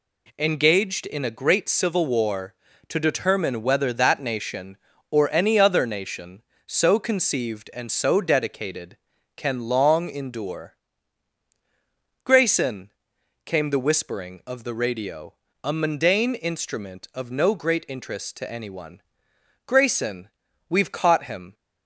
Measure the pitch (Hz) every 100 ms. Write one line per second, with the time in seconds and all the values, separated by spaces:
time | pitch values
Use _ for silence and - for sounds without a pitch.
0 | _ _ _ - 156 151 151 180 208 185
1 | - 147 127 113 135 185 - - 180 170
2 | 151 120 107 98 95 _ _ _ _ 160
3 | 151 - 185 196 160 120 117 139 135 120
4 | 127 165 131 110 - 101 95 95 _ _
5 | _ 151 147 156 202 220 196 175 123 104
6 | 95 - 87 95 _ _ - - 165 214
7 | - 202 - 139 120 107 - 120 117 -
8 | 139 185 165 139 117 - 101 90 87 -
9 | _ _ _ - 143 127 117 127 143 160
10 | 175 143 135 117 98 82 85 _ _ _
11 | _ _ _ _ _ _ _ _ _ _
12 | _ _ - 262 233 - 143 101 95 _
13 | _ _ _ _ - 160 151 139 131 156
14 | - 107 92 92 - 123 117 113 123 117
15 | 101 80 78 _ _ _ 135 160 156 147
16 | 165 202 240 240 165 165 - 120 98 95
17 | - 131 123 131 180 196 156 165 - 131
18 | - 101 - - - 117 107 95 80 92
19 | _ _ _ _ _ _ - 262 269 -
20 | 117 92 92 _ _ _ _ 185 190 -
21 | 175 170 - 101 90 _ _ _